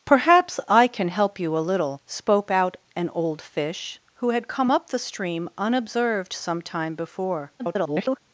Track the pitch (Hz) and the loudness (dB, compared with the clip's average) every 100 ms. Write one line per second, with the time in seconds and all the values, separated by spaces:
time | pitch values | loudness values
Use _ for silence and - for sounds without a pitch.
0 | - 269 311 349 359 - - 214 247 247 | 6 4 8 6 4 -8 2 4 4 2
1 | 175 180 202 202 165 160 160 190 147 139 | -2 0 0 0 -2 0 0 0 -2 -4
2 | - - - 208 202 185 185 - _ - | -12 -6 2 2 4 2 2 -2 _ -6
3 | 175 175 165 156 - - 147 180 - - | -4 -2 -2 -4 -8 -4 -4 -6 -12 -16
4 | _ _ 240 233 233 - 247 294 - 254 | _ _ -2 -2 -4 -2 2 2 0 -6
5 | - - 185 165 175 - 208 254 220 240 | -6 -6 -4 -4 -6 -4 0 0 0 -2
6 | 240 208 180 - - 170 - 170 160 160 | 0 -2 -4 -8 -4 -6 -4 -6 -4 -6
7 | 165 - 190 165 143 _ 233 196 160 151 | -8 -6 -4 -4 -6 _ -6 -2 -2 0
8 | 254 269 _ | -2 -4 _